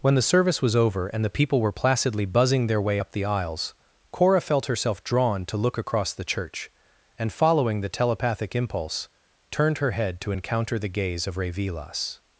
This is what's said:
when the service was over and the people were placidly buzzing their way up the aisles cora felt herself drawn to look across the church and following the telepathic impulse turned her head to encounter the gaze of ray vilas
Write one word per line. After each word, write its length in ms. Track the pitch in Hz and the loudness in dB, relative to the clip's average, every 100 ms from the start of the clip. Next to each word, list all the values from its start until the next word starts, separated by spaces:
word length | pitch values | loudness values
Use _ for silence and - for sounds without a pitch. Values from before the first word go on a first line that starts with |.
when 140 | 139 | 4
the 60 | 139 | 4
service 400 | - 180 180 165 | 4 4 4 2
was 120 | 123 | 2
over 320 | 117 113 95 92 | 4 2 0 -4
and 160 | 110 | -2
the 60 | 107 | -2
people 320 | - 147 135 | 0 0 2
were 100 | 110 | 0
placidly 540 | - 131 131 131 107 | 0 0 2 0 -2
buzzing 400 | 98 120 127 131 | 0 2 4 2
their 160 | 117 107 | 2 0
way 180 | 101 101 | 2 0
up 140 | 95 | -2
the 140 | 101 | -4
aisles 500 | 98 101 85 80 - _ _ _ _ | -2 -2 -2 -6 -10 _ _ _ _
cora 280 | - 180 190 | 2 4 4
felt 280 | - 143 - | 2 -2 0
herself 340 | 120 117 98 | -2 -2 -4
drawn 420 | - 123 127 98 90 | 0 2 2 0 -2
to 120 | 104 | 0
look 180 | 120 - | 0 -2
across 380 | - 110 98 | -2 -2 -2
the 100 | - | -6
church 460 | 90 - 85 - - _ _ _ _ - | -6 -4 -6 -10 -14 _ _ _ _ -6
and 140 | 110 | -6
following 480 | - 160 165 120 107 | 2 4 4 2 0
the 100 | 98 | -4
telepathic 640 | - 123 110 123 110 107 | 0 0 2 -2 -2 -2
impulse 540 | 123 123 95 78 - - _ _ _ _ | -2 -2 -4 -4 -8 -10 _ _ _ _
turned 300 | - 156 151 | 0 2 2
her 120 | 139 | 0
head 280 | 101 101 90 | 0 -2 -2
to 120 | - | -4
encounter 480 | 95 - 113 113 113 | -4 -2 -2 0 -2
the 120 | 98 | -2
gaze 360 | 98 95 87 - | -2 -2 -2 -4
of 120 | 87 | -2
ray 120 | 90 | -4
vilas 680 | 87 98 80 71 - - - _ | -2 -4 -4 -8 -8 -8 -10 _